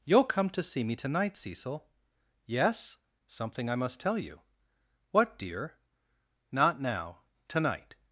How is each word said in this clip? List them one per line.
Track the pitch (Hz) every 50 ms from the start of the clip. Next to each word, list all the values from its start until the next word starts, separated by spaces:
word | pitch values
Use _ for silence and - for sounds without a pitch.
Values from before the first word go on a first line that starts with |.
| _
"You'll | 135 175 247 262
come | - - 196 190 -
to | - - -
see | - - 135 117
me | 110 117
tonight, | - - 135 147 175 202 202 196
Cecil?" | - - 101 85 - - 127 143 160 - _ _ _ _ _ _ _ _ _ _ _ _
"Yes." | - 117 123 147 220 226 - - - - _ _ _ _ _ _
"Something | _ - - 113 113 - - 120 117
I | 120
must | 123 127 127 - -
tell | - 185 226
you." | 214 113 76 71 - _ _ _ _ _ _ _ _ _ _ _ _ _ _
"What, | - 202 233 226 -
dear?" | - 98 90 85 95 135 160 - _ _ _ _ _ _ _ _ _ _ _ _ _ _ _
"Not | - 135 143 165 165 123
now. | 139 127 110 90 82 85 90 - _ _ _ _ _
Tonight." | - - 165 160 139 101 - - _ - _ _ _